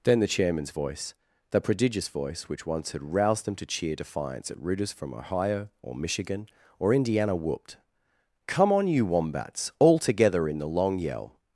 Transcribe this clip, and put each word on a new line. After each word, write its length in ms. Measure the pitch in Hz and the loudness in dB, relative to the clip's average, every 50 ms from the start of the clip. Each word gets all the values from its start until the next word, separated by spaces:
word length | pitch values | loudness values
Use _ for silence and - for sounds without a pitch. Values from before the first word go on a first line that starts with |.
| _ | _
Then 160 | 123 120 117 | 4 4 4
the 80 | 104 | 4
chairman's 440 | 95 - - 95 87 85 78 73 71 | 2 2 2 2 2 2 0 -4 -6
voice, 420 | - 80 73 69 71 - - - - _ _ _ _ _ _ _ | -6 -4 -4 -4 -6 -8 -10 -12 -12 _ _ _ _ _ _ _
the 100 | - 104 | 0 0
prodigious 460 | - - 107 95 123 127 110 98 82 | 2 2 0 2 2 0 0 -2 -6
voice 420 | - - 73 69 69 82 - - - | -6 -6 -6 -6 -6 -8 -10 -10 -10
which 160 | 76 - - | -10 -8 -4
once 260 | 80 80 80 78 - | -4 -4 -4 -4 -6
had 120 | - 71 69 | -10 -8 -8
roused 420 | 73 82 98 104 107 110 107 - | -2 0 2 2 2 2 0 -2
them 100 | 107 101 | -6 -6
to 80 | - - | -6 -8
cheer 300 | - - - 87 80 78 | -8 -6 -4 -2 -4 -4
defiance 540 | 76 76 - - 80 73 67 65 58 - - | -4 -8 -8 -6 -6 -6 -4 -6 -8 -10 -12
at 120 | - - | -12 -8
rooters 300 | 73 87 95 95 101 98 | -4 -4 -2 -2 -2 -6
from 220 | - - 76 69 62 | -6 -10 -10 -10 -10
Ohio 560 | 57 65 - 92 90 92 101 104 101 104 101 _ _ | -12 -8 -4 -2 -2 0 0 -2 -4 -6 -10 _ _
or 140 | - 62 62 | -12 -10 -8
Michigan 520 | 65 78 85 - - 95 - 98 98 107 - _ _ _ _ _ _ | -6 -4 -4 -4 -6 -4 -6 -6 -8 -8 -14 _ _ _ _ _ _
or 140 | 90 101 123 | 2 2 4
Indiana, 420 | 139 131 117 107 107 107 104 92 | 4 2 2 2 2 2 0 0
whooped, 420 | 85 80 80 - - _ - - _ _ _ _ _ _ _ _ _ _ _ _ _ _ | -2 -2 -2 -4 -4 _ -20 -20 _ _ _ _ _ _ _ _ _ _ _ _ _ _
"Come 240 | - - 156 190 202 | -6 2 2 4 4
on, 160 | 202 196 202 | 4 2 2
you 180 | 185 160 135 113 | 2 2 2 2
wombats! 680 | 90 85 85 82 80 71 69 57 - _ - - - _ _ | 2 2 2 0 0 -4 -6 -8 -8 _ -8 -10 -10 _ _
All 200 | 143 165 165 156 | 8 8 8 6
together 480 | - - 107 107 113 104 87 87 80 | 2 0 4 4 4 4 4 2 0
in 120 | 78 76 78 | 0 -2 -2
the 80 | 73 | -4
long 300 | 76 80 87 92 98 95 | -2 0 0 2 2 0
yell!" 440 | 92 85 71 64 55 52 53 _ _ _ _ _ | -2 -2 -4 -4 -6 -10 -12 _ _ _ _ _